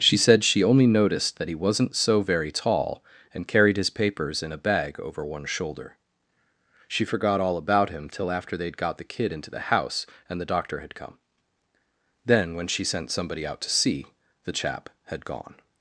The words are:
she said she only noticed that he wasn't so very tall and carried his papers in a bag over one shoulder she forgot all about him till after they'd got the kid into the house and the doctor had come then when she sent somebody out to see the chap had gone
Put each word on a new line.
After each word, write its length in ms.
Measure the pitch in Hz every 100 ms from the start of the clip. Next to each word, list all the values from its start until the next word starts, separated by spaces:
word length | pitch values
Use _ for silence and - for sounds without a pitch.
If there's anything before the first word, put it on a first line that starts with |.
she 160 | - 104
said 260 | - 113
she 200 | - 104
only 240 | 95 131 127
noticed 500 | 107 101 80 - -
that 100 | -
he 60 |
wasn't 420 | 80 98 107 123
so 260 | - - 107
very 300 | 95 87 76
tall 540 | - 113 90 - - _ - _
and 140 | - 90
carried 280 | 110 104 98
his 140 | 92
papers 520 | - 104 98 73 76
in 120 | 80
a 40 | 78
bag 400 | 104 95 71 -
over 280 | - 76 76
one 180 | 76
shoulder 540 | 71 - 80 69 64 _ _ _ _ _ _ _ _ _ _
she 160 | -
forgot 380 | 110 101 107 98
all 160 | 92 87
about 320 | 76 101 101
him 180 | 82 73
till 240 | - 92
after 240 | 90 - 87
they'd 220 | 85 -
got 200 | 85 -
the 60 |
kid 300 | 85 - 110
into 180 | 80 -
the 180 | - -
house 380 | 113 62 - - - _
and 100 | 87
the 60 | 85
doctor 340 | 87 - 73
had 140 | 73
come 240 | - 64 - _ _ _ _ _ _ _ _ _ _
then 300 | 123 117 85
when 140 | 85 87
she 160 | -
sent 260 | 95 87 -
somebody 340 | - 87 78
out 160 | 73 -
to 80 | -
see 360 | - 139 71 - _ _ _
the 80 | -
chap 360 | - 73 65 - _ -
had 200 | 73
gone 300 | - 64 - - _ _